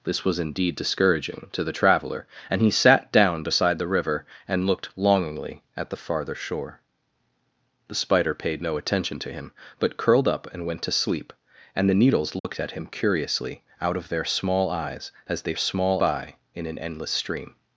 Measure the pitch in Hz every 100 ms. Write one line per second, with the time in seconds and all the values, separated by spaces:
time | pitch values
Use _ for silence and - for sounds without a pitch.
0 | - 87 95 85 80 76 90 76 80 -
1 | 95 82 - - - - 80 - 95 85
2 | - - - - - 95 110 - 127 131
3 | - 110 98 82 80 - 87 82 87 92
4 | 80 73 - - - 92 92 92 - -
5 | 101 98 82 76 71 76 _ - 82 -
6 | - 80 71 - - 82 71 - _ _
7 | _ _ _ _ _ _ _ _ - 78
8 | - 92 80 76 85 78 82 76 - 98
9 | 90 76 - 80 71 _ - - - -
10 | - 123 127 73 - 90 85 80 - -
11 | - 82 - - _ - - - 98 95
12 | 127 95 76 95 - - 82 - 80 -
13 | 107 87 69 - 64 - _ _ 87 90
14 | 85 82 80 - 95 95 92 85 76 65
15 | - _ - 82 87 80 - 92 92 95
16 | 85 71 - - _ 90 82 80 82 78
17 | 76 - - 80 65 _ _